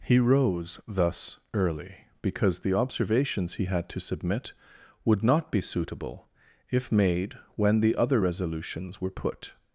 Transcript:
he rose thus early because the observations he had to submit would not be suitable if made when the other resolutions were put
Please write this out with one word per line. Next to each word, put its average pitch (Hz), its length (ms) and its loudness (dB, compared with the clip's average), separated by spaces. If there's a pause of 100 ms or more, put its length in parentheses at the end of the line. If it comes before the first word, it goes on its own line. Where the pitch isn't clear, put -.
he 123 160 4
rose 120 680 2
thus 90 520 -2 (140)
early 90 540 -2 (140)
because 95 380 0
the 95 140 0
observations 107 800 0
he 95 100 -2
had 90 260 -2
to - 100 -6
submit 92 520 -4 (520)
would 107 180 4
not 139 300 2
be 104 80 2
suitable 78 680 -6 (440)
if 123 220 -2
made 95 420 2 (220)
when 104 240 2
the 110 160 2
other 123 240 2
resolutions 87 840 -4
were 92 80 -2
put - 440 -8 (200)